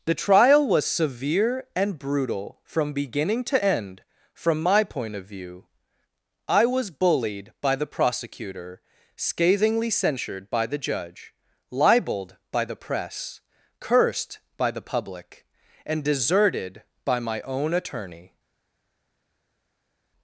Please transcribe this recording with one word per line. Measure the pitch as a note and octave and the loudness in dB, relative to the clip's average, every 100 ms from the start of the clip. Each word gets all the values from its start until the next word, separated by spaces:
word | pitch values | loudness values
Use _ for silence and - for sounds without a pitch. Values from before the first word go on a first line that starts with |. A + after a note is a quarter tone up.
The | - | -2
trial | D#3+ - G3 B3+ D4 C#4 | -2 6 6 8 6 6
was | E3 - | 2 2
severe | - D#3 A#2+ C#3 F3 A3+ B3+ - | -2 -2 -2 -2 0 0 -2 -6
and | F3+ G#3 D#3+ | -2 -2 -2
brutal | C#3 C#3+ B2 G2+ G2+ - | -2 0 0 -2 -6 -14
from | _ E3 D3 | _ -2 0
beginning | C#3+ C#3 C#3 D#3+ A#3 | -2 -2 -2 0 -2
to | B3 C#4 | 0 0
end, | G3 C#3+ G2+ F#2+ _ _ _ | 2 0 -4 -12 _ _ _
from | - E3+ D#3 | -2 0 2
my | E3 G3+ | 4 2
point | G#3 D3 A2+ G#2 | 2 -4 -4 -6
of | F#2+ | -8
view. | G2 F2+ F2+ _ _ _ _ _ _ _ _ - | -10 -10 -12 _ _ _ _ _ _ _ _ 0
I | F3+ A#3 | 2 4
was | B3+ G#3+ | 0 -4
bullied | D3+ F3+ D3 A2+ G2+ G2+ _ | 0 2 2 0 -6 -12 _
by | C3+ | -2
the | C3+ D3 | -2 -4
prosecutor, | - C3 - A#2 - G#2 F2+ F2 F2+ _ _ _ - | 0 0 0 -12 -10 -10 -8 -12 -14 _ _ _ -10
scathingly | - - E3+ G3 A3 A3+ A#3 | -8 0 2 4 2 0 -2
censured | - F3 C3 - F#2+ G2 | 0 -2 -2 -6 -8 -4
by | A#2 A2+ | -2 0
the | C#3+ | -2
judge, | C#3+ G#2 F2 F#2 - _ _ _ _ | -4 -4 -6 -14 -20 _ _ _ _
libeled | B2+ D#3+ A#3 C#3+ G#2 F#2 - _ | 2 4 4 2 -4 -6 -16 _
by | A#2+ | -4
the | A2+ G#2+ | -2 -8
press, | - B2+ F2 - - - _ _ _ _ | -4 -4 -4 -10 -12 -14 _ _ _ _
cursed | - B3 D#3 G2 - - _ _ | 2 4 4 0 -10 -14 _ _
by | B2 | -4
the | A2+ | -4
public, | - B2 G2+ F2+ - - _ _ _ _ | -4 -4 -4 -12 -14 -20 _ _ _ _
and | - D#3 | -6 -4
deserted | C#3+ C#3 A#2+ F#3+ G#3 B2+ F#2 F#2+ _ _ | 0 -2 2 2 2 0 -8 -12 _ _
by | - B2 | -2 -2
my | A#2 A2 | -2 -6
own | - C3+ D3+ | -4 -4 -2
attorney. | F3 F3+ B2+ F#2+ E2+ F#2 _ _ _ _ _ _ _ _ _ _ _ _ _ _ _ _ _ _ _ | -2 -4 -10 -10 -12 -20 _ _ _ _ _ _ _ _ _ _ _ _ _ _ _ _ _ _ _